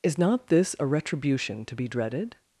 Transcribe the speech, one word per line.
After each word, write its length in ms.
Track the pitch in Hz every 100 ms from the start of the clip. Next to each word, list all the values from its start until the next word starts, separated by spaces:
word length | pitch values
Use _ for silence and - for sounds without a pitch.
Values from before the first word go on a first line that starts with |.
Is 140 | 180 160
not 300 | 175 247 -
this 280 | 165 185 -
a 80 | 143
retribution 760 | 151 - 147 139 135 - 104
to 100 | 110
be 120 | 120 123
dreaded? 480 | 120 110 127 233 - _ _